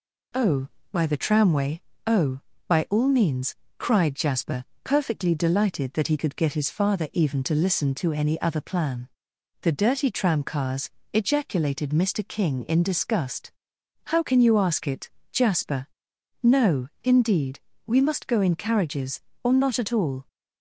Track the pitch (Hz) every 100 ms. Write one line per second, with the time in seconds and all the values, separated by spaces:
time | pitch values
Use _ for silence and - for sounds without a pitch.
0 | _ _ _ 262 226 139 135 - - 180
1 | 160 147 - 214 202 147 139 160 - -
2 | - 226 143 131 - - _ 160 - 214
3 | 269 262 185 127 131 - - _ - 214
4 | 165 139 151 131 - 127 - - - 285
5 | 277 - 175 160 170 190 208 - 135 -
6 | 151 151 151 - 156 151 143 - 202 196
7 | 160 180 151 139 131 151 180 - 139 135
8 | 170 151 151 156 170 156 - 185 147 123
9 | 123 _ _ _ _ _ 170 147 214 269
10 | 262 - 185 151 - 151 131 135 - -
11 | - 214 - 294 - 180 151 139 143 151
12 | 185 - 196 - 180 127 - 165 175 175
13 | - 180 131 - - _ _ _ _ _
14 | - 330 320 254 240 220 185 165 143 131
15 | - - _ - 240 180 - 135 135 _
16 | _ _ _ _ 233 269 226 139 127 _
17 | 254 254 233 180 135 135 _ _ - 247
18 | 277 294 - 226 190 165 214 226 165 139
19 | 131 - - - 240 262 269 247 214 233
20 | 156 131 - _ _ _